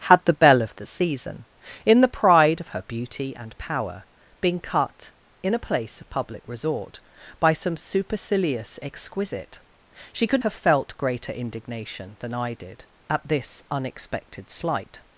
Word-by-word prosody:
Had 180 0 +8
the 170 - +5
belle 145 -5 +8
of 110 - -6
the 105 - -13
season, 140 - -1 0.4
in 225 +3 +8
the 255 - +8
pride 165 -9 +6
of 170 - -11
her 95 - -7
beauty 125 +3 -6
and 115 -2 -14
power, - - -6 0.4
been 180 -1 +1
cut - - -3 0.3
in 190 +3 0
a 235 - 0
place 115 - -3
of - - -20
public - - -6
resort 120 +7 -5 0.4
by 160 -1 +5
some 170 +1 -1
supercilious 190 - +1
exquisite, 195 +7 -3 0.5
she 230 - 0
could 270 +2 +1
have 220 -4 -2
felt 140 -3 +1
greater 125 -3 -4
indignation 115 -4 -10
than 120 -1 -9
I 120 -1 -4
did 90 -3 -15 0.2
at - - -2
this 150 -5 +2
unexpected 130 -3 -5
slight. - - 0
140 Hz, 155 wpm, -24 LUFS, 120-180 Hz, 0.5 s, Had